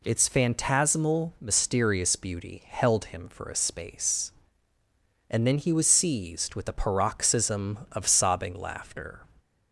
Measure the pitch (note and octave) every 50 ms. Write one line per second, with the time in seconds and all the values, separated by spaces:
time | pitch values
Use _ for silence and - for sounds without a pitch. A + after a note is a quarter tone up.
0 | _ - A#2 - - - - C3+ B2+ A#2+ A#2 - - - C#3 C3+ D3+ D3+ - D#3+
1 | D#3 D#3 D#3 E3 D#3+ E3 - - - G#2+ - - - - - B2 A#2 G#2+ G2+ F#2
2 | F2+ - - - - F#2+ E2+ E2+ - F#2 F2+ F2 - - - - - A#2+ A2+ G#2
3 | - - - F2 F2 - - - - - - - - - - E2+ E2+ - - -
4 | - - - - - - _ - _ _ _ _ _ _ _ _ _ _ _ _
5 | _ _ _ _ _ _ - A2+ A2+ B2+ C#3 D3 - F3+ D#3+ D#3+ D#3 - - -
6 | - F3 C#3+ G#2+ F2+ E2+ E2+ - - - - G#2 - - - - - A2 F#2+ F#2+
7 | G2 A2 - - - - - A#2+ G#2+ - G#2+ G2+ G2 G2+ G#2+ G#2+ - - - G#2+
8 | G2 - - - G#2 F#2 F2+ F#2 F#2+ F#2+ F2+ F2+ F2+ E2+ - - - - - -
9 | - - - - - - _ _ _ _ _ _ _ _